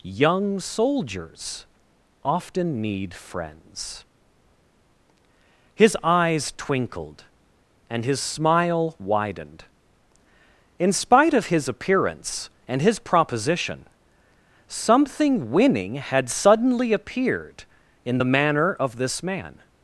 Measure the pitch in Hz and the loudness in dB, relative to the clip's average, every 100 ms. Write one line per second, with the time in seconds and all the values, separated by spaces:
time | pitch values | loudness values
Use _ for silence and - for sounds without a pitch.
0 | 92 98 151 185 202 196 - - 247 285 | -10 2 2 2 -2 -4 -6 -2 0 0
1 | 135 95 80 - - - - _ _ _ | -6 -10 -12 -14 -14 -14 -18 _ _ _
2 | _ _ 135 170 - 185 175 123 107 98 | _ _ -2 -2 -4 -4 -2 -2 -4 -4
3 | 95 - - 90 78 78 - - - - | -8 -12 -12 -10 -10 -14 -18 -14 -12 -14
4 | - _ _ _ _ _ _ _ _ _ | -20 _ _ _ _ _ _ _ _ _
5 | _ _ _ _ _ _ _ - 214 - | _ _ _ _ _ _ _ 4 4 4
6 | 160 175 170 160 - - - 135 117 90 | 2 2 2 0 -4 -10 -4 -2 -2 -8
7 | 76 76 - _ _ _ _ _ _ 117 | -12 -16 -20 _ _ _ _ _ _ -6
8 | 117 135 - - 156 165 175 170 165 160 | -4 -4 -6 -2 2 2 2 -2 -4 -6
9 | 95 104 104 82 76 80 - _ _ _ | -2 -2 -2 -8 -14 -18 -20 _ _ _
10 | _ _ _ _ _ _ _ _ 180 185 | _ _ _ _ _ _ _ _ 0 0
11 | - 247 320 277 - 165 131 113 - 190 | 4 6 6 2 2 0 0 -6 0 2
12 | 104 76 - - - _ - 127 185 220 | 2 -2 -10 -10 -12 _ -6 0 0 0
13 | - 175 156 117 110 170 - 71 62 _ | 2 2 2 -2 -2 -2 -4 -10 -16 _
14 | _ _ _ _ _ _ _ - - 247 | _ _ _ _ _ _ _ -6 4 4
15 | 285 - 302 254 113 147 269 127 92 139 | 4 0 0 0 0 4 4 2 -2 -8
16 | - 135 127 - 196 220 254 240 247 202 | -2 -2 -2 2 4 6 4 0 0 -2
17 | - 254 254 95 73 - - _ _ _ | -2 -4 -2 -2 -6 -20 -20 _ _ _
18 | 123 123 127 135 151 147 170 - 131 117 | -2 0 2 2 2 2 0 -2 -6 -4
19 | 127 - 180 190 82 - _ _ | -6 -4 -6 -8 -10 -18 _ _